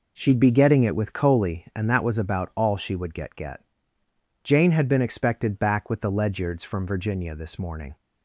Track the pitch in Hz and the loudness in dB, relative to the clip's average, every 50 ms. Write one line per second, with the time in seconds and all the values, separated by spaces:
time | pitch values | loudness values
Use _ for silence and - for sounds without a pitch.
0 | _ _ _ - - 139 131 120 123 127 117 135 139 143 147 135 120 107 76 98 | _ _ _ -2 2 2 4 6 4 4 6 6 6 6 6 4 4 2 0 -2
1 | 107 - _ - - 139 135 120 101 87 82 82 _ - _ 110 110 113 123 123 | -4 -4 _ 0 2 4 4 4 2 0 -4 -8 _ -12 _ -4 -2 0 0 0
2 | 82 120 104 117 104 92 101 92 92 - _ - 113 107 101 95 - - 98 87 | 0 0 -2 -2 -2 -2 -2 -4 -4 -6 _ -2 0 0 -2 -4 -4 -6 -6 -6
3 | 90 82 78 - 73 - _ - 80 71 69 - _ _ _ _ _ _ _ _ | -6 -8 -8 -10 -12 -12 _ -12 -12 -12 -12 -16 _ _ _ _ _ _ _ _
4 | _ _ _ _ _ _ _ _ _ - 139 147 170 180 160 156 143 123 139 131 | _ _ _ _ _ _ _ _ _ 2 4 4 6 4 4 2 2 2 2 0
5 | 123 117 - - - 120 113 _ - 110 101 - 107 104 104 104 _ - 113 - | 0 -2 -2 -2 -2 -2 -2 _ -2 -4 -2 0 0 0 0 -2 _ -6 -6 -4
6 | - 104 98 104 107 104 95 - 92 87 87 82 - - - 98 92 90 101 92 | -2 -2 -2 0 -2 -2 -2 -4 -4 -4 -6 -8 -10 -8 -6 -6 -4 -4 -4 -4
7 | 95 107 98 92 87 82 78 78 80 80 - - 92 85 80 78 76 67 71 _ | -2 -4 -4 -4 -6 -6 -8 -10 -10 -10 -8 -8 -8 -8 -8 -10 -10 -12 -14 _
8 | _ _ _ _ | _ _ _ _